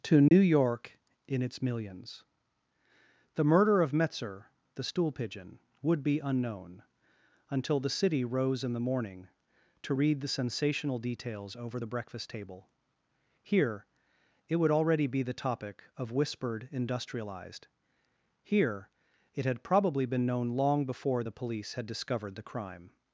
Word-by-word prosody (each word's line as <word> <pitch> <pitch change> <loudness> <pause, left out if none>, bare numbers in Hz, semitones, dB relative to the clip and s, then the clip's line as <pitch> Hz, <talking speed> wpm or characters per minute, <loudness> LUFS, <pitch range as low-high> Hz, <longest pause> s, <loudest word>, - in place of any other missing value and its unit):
To 155 - +7
New 150 +6 +10
York 140 -11 +4 0.3
in 130 -2 -1
its 125 - -6
millions, 110 -7 -5 1.1
the 155 - +2
murder 185 +6 +7
of 160 -5 +2
Metzer, 120 -10 -1 0.3
the 135 - -7
stool 165 +4 0
pigeon, 105 -7 -9 0.2
would 165 0 +2
be 145 +1 +2
unknown 120 - -3 0.7
until 140 +2 +1
the 140 +1 -2
city 150 -3 +2
rose 130 +1 0
in 125 -2 -2
the 120 - -3
morning 115 -7 -3 0.6
to - - -1
read 140 +1 +2
the 145 - -4
sensational 135 +1 -1
details 115 -4 -7
over 120 0 -8
the 115 - -6
breakfast 120 -1 -7
table; 95 -4 -12 0.7
here, - - +1 0.6
it 165 - +1
would 160 -2 +4
already 155 -1 +4
be 135 +1 -1
the 125 0 -4
topic 115 -7 -5 0.2
of 125 -3 -6
whispered 125 -4 -2
industrialized, 120 -7 -6 0.8
here 120 - +1 0.4
it 140 - -4
had 125 -2 -1
probably 180 -9 +3
been 125 0 0
known 120 -1 -1
long 140 +1 +3
before 125 -1 -1
the 115 -1 -6
police 110 -2 -6
had 125 - -5
discovered 115 -3 -5
the 110 - -11
crime. 95 -7 -10
125 Hz, 145 wpm, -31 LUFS, 115-145 Hz, 1.1 s, New